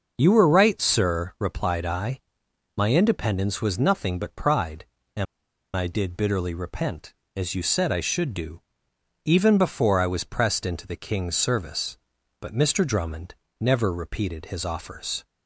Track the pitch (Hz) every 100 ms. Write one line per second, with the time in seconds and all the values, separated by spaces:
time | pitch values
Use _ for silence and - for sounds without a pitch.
0 | _ - 151 226 170 170 220 - - -
1 | 90 85 85 _ 98 - 95 85 85 87
2 | 107 131 _ _ _ _ _ - 104 139
3 | 214 190 113 95 98 - 110 90 151 196
4 | 98 90 87 - 147 147 82 80 - _
5 | _ - 98 _ _ _ _ 92 92 107
6 | 95 87 104 98 90 85 87 - 160 80
7 | - _ _ - 90 92 - - 175 90
8 | - - 165 92 80 80 _ _ _ _
9 | _ _ - 175 214 202 180 - 113 95
10 | 92 90 - - 113 - 92 87 - -
11 | - 101 90 82 - 120 87 - - -
12 | _ _ _ _ - 110 147 - 165 101
13 | 82 80 85 - _ _ 113 131 107 87
14 | 82 - 98 82 - 90 87 80 - -
15 | - - _ _